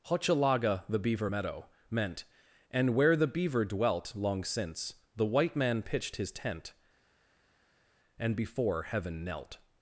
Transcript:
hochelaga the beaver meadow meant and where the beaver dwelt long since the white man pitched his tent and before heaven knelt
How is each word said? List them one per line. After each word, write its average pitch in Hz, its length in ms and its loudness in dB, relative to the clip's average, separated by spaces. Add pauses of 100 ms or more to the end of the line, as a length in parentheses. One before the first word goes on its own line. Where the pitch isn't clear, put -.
hochelaga 135 840 2
the 107 100 0
beaver 107 300 0
meadow 92 420 -4 (220)
meant 104 340 -2 (460)
and 127 240 2
where 151 220 6
the 151 120 4
beaver 131 380 0
dwelt 98 500 0
long 98 280 0
since - 520 -6 (200)
the 110 100 2
white 139 300 2
man 123 260 2
pitched - 360 -6
his 98 140 -4
tent - 420 -8 (1500)
and 117 160 0
before 101 480 0
heaven 82 400 -4
knelt 80 360 -8 (220)